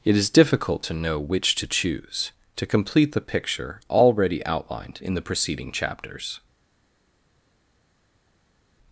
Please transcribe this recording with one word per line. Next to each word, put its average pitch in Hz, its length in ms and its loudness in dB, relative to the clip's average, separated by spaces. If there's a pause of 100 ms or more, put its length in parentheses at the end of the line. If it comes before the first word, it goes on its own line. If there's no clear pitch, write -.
It 104 140 4
is 101 140 0
difficult - 520 4
to - 100 -6
know 80 260 -2
which 76 380 0
to - 100 -6
choose - 640 -4 (240)
to - 100 -4
complete 143 460 2
the 113 100 -2
picture - 600 -6 (100)
already 104 540 4
outlined - 560 -6
in 95 140 -4
the 87 80 -2
preceding - 500 -4
chapters. - 680 -8 (2500)